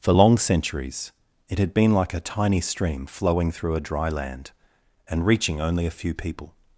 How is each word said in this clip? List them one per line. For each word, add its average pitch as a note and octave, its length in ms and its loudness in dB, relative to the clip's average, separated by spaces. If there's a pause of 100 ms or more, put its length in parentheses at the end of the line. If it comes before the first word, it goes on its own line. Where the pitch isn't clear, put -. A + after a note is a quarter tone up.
For F#2 120 2
long G#2 280 8
centuries D2+ 720 -2 (380)
it G2 100 -4
had F#2+ 160 -2
been A2 180 4
like F#2 200 0
a E2+ 80 -6
tiny G2 400 0
stream D2 440 -4
flowing E2+ 460 0
through D#2+ 240 -4
a D#2+ 60 -2
dry D#2 280 -4
land, C2+ 440 -8 (560)
and E2+ 180 -2
reaching F#2+ 340 0
only E2+ 260 -2
a E2 120 -8
few E2+ 160 -4
people. D#2 400 -10 (220)